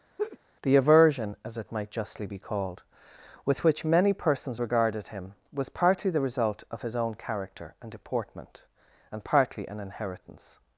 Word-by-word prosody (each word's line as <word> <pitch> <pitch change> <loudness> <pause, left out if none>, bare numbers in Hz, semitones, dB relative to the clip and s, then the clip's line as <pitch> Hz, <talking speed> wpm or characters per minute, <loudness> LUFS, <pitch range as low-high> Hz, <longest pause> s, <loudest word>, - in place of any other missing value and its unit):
The 135 0 +4
aversion 140 -6 +6
(as 115 +1 -5
it 110 - -8
might 105 -2 -5
justly 105 -1 -4
be 100 -1 -9
called) 95 -2 -5 0.6
with 140 0 0
which 160 -1 +3
many 175 +5 +5
persons 140 -8 -1
regarded 115 -3 0
him 100 -2 -11 0.2
was 135 -2 -2
partly 185 +2 +2
the 155 -5 0
result 120 -5 0
of 115 - -8
his 120 0 -6
own 115 -1 -1
character 100 -4 -8
and - - -13
deportment, - - -8 0.5
and 110 -1 -9
partly 130 -8 +2
an 105 +1 -9
inheritance. 100 -1 -9
115 Hz, 155 wpm, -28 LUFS, 105-140 Hz, 0.6 s, aversion